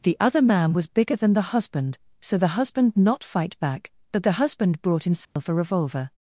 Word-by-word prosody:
The 175 -3 +1
other 255 +6 +3
man 185 -10 +4
was 175 -2 -1
bigger 230 - +1
than 210 -1 +3
the 210 -1 0
husband, 145 - -2 0.2
so 200 - -1
the 185 0 +1
husband 255 -2 +1
not 215 +7 +3
fight 175 0 -5
back. 140 -4 -5 0.2
But 210 -4 -2
the 210 +3 +1
husband 220 - 0
brought 170 -4 0
himself 170 -4 -2
a 165 - 0
revolver. 155 -7 -2
185 Hz, 200 wpm, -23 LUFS, 165-225 Hz, 0.2 s, man